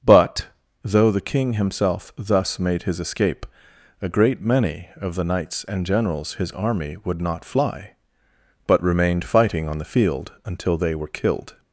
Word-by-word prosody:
But, - - +7 0.4
though 110 +2 +5
the 100 -1 -1
king 130 0 -1
himself 100 -3 -1
thus 100 -2 0
made 90 -1 -1
his 90 -4 -3
escape, 85 - -1 0.6
a - - -3
great 115 +5 +3
many 115 -6 0
of 95 -3 -6
the 90 - -1
knights 90 -2 -2
and 95 -3 -4
generals 95 -6 -1
his 90 -3 -5
army 95 -7 -3
would 90 -1 -4
not 85 -1 -3
fly, - - -2 0.7
but - - +5
remained 90 0 +2
fighting 105 -9 +3
on 75 0 -4
the 75 - -7
field - - 0
until 90 -1 -2
they 80 -1 -1
were 75 -1 -6
killed. - - -3
90 Hz, 165 wpm, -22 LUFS, 85-105 Hz, 0.7 s, But